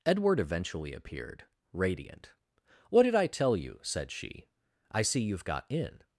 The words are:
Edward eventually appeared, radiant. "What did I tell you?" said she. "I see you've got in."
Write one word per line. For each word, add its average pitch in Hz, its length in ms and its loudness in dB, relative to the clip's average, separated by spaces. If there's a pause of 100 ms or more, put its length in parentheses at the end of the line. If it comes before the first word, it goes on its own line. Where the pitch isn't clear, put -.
Edward 190 340 4
eventually 80 540 -4
appeared, - 520 -12 (280)
radiant. - 600 -4 (560)
"What 240 140 8
did 247 120 4
I 196 120 4
tell 131 280 2
you?" 65 280 -6
said 69 280 -6
she. - 360 -12 (440)
"I 110 120 0
see 123 180 0
you've 104 240 -4
got 73 220 -4
in." - 340 -6 (160)